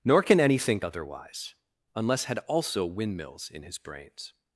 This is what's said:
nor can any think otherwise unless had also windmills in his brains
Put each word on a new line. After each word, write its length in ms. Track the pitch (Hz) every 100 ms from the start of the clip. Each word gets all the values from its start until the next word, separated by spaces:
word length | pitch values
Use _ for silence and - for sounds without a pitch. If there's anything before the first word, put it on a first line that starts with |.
nor 200 | 120 160
can 160 | 190 185
any 180 | 139 131
think 280 | - 104
otherwise 720 | 87 85 73 69 - - - _ _ _ _
unless 300 | 113 113 127
had 140 | - 113 -
also 380 | 156 156 101
windmills 640 | 87 92 110 92 69 69 -
in 140 | 80
his 160 | 73 -
brains 540 | - 73 71 - - _ _